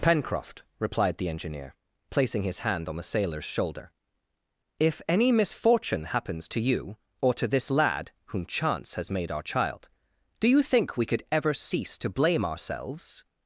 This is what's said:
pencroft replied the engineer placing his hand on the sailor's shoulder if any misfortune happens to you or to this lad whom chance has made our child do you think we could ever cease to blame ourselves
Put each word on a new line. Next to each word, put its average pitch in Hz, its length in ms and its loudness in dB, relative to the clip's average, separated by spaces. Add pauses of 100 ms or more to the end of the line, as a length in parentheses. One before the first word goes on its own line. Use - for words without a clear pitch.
pencroft 151 600 0 (160)
replied 104 400 0
the 90 100 0
engineer 76 460 -6 (340)
placing 123 320 0
his 92 180 -2
hand 85 300 -2
on 78 60 -6
the 82 140 -6
sailor's 85 360 -2
shoulder 82 460 -4 (880)
if 156 280 2
any 220 240 4
misfortune 220 760 2
happens 82 420 -4
to - 120 -2
you 107 380 0 (240)
or 127 140 4
to 123 120 -2
this 127 220 0
lad 131 420 0 (160)
whom 90 200 -4
chance - 480 -2
has 90 160 -4
made 90 220 -2
our 76 120 -4
child - 460 -4 (500)
do 220 80 4
you 269 140 6
think 240 360 2
we 120 100 2
could 113 240 0
ever 156 220 0
cease - 440 -2
to 104 140 -2
blame 143 340 2
ourselves 80 800 -6 (220)